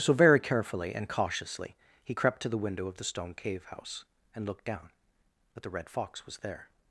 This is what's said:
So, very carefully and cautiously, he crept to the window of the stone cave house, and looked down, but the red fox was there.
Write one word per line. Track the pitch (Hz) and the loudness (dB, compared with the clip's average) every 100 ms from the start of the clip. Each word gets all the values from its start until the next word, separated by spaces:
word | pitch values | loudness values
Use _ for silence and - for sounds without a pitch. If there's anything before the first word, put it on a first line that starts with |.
So, | - | 4
very | 135 170 139 | 8 10 10
carefully | - 120 101 92 87 | 6 0 0 -4 -4
and | 107 107 | -4 -4
cautiously, | - 95 - - - 90 - _ _ | 0 0 -2 -8 -10 -10 -12 _ _
he | - | -8
crept | 123 131 - | 2 2 2
to | 127 | -4
the | 113 | -2
window | 104 95 95 | -2 -2 -6
of | 92 | -6
the | |
stone | 92 - 87 | -8 -6 -8
cave | 87 110 95 | -6 -6 -6
house, | - - - - - _ _ | -8 -14 -12 -14 -16 _ _
and | 113 104 | -8 -6
looked | 95 | -6
down, | - 101 - _ _ _ _ _ _ | -8 -8 -10 _ _ _ _ _ _
but | - | -14
the | 101 | -8
red | 90 - | -8 -6
fox | 127 107 - | -6 -6 -10
was | - - | -14 -10
there. | 104 87 - _ _ | -10 -10 -16 _ _